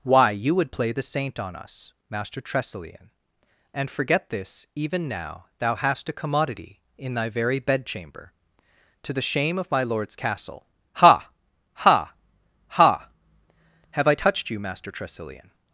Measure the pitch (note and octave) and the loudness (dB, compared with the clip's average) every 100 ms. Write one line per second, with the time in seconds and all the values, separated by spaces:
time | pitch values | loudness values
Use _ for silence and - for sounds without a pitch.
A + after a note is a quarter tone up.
0 | B2+ C3 A#2 G#2 A#2+ F3+ D#3 - A#2 A#2+ | 6 6 6 2 0 0 -2 -2 -4 -4
1 | - C#3 C#3 A#2+ F#2+ E2+ - - - _ | -6 -6 -6 -8 -10 -12 -8 -6 -8 _
2 | _ G#2 G2+ - - C3+ - G2+ E2+ F2+ | _ -10 -8 -10 -4 -4 -4 -12 -12 -16
3 | - _ _ _ _ _ _ C#3+ C#3 - | -20 _ _ _ _ _ _ -8 -6 -4
4 | C3+ F3 _ G#2+ F#2+ - - - D3+ F3+ | 0 0 _ -8 -6 -8 -8 -6 -4 -4
5 | D#3 F#2+ D#2+ D#2+ - _ A#2+ A2+ C#3 C#3 | -4 -6 -8 -12 -18 _ -2 0 -2 -2
6 | - - D3+ D3 D#3 A2 F2+ - _ - | -6 -6 -2 0 -2 -6 -14 -20 _ -12
7 | B2+ A#2+ A2+ A2+ A#2 C3+ B2+ C3+ B2+ G#2 | -6 -4 -2 0 0 0 0 -2 -2 -12
8 | D#2+ - - _ _ _ _ _ _ _ | -12 -18 -20 _ _ _ _ _ _ _
9 | - C3 - D3 D3 F3+ F3+ C3+ B2 A2 | -6 -4 -2 -2 -2 -2 -2 -2 0 -2
10 | G#2 - A#2+ - - C2+ _ _ _ - | -4 -4 -4 -4 -6 -8 _ _ _ 8
11 | E3+ A2+ - _ _ _ _ - G3 B2+ | 10 10 0 _ _ _ _ 4 6 6
12 | D2+ _ _ _ _ _ _ - D#3+ F2+ | 2 _ _ _ _ _ _ 6 6 6
13 | - _ _ _ _ _ _ _ _ - | -6 _ _ _ _ _ _ _ _ 0
14 | D3 D3 - G3+ - G#2+ G2+ F#2 - - | 2 2 -4 -8 -8 -8 -8 -10 -12 -10
15 | G2 - D#2 B1+ - _ _ | -12 -10 -14 -14 -20 _ _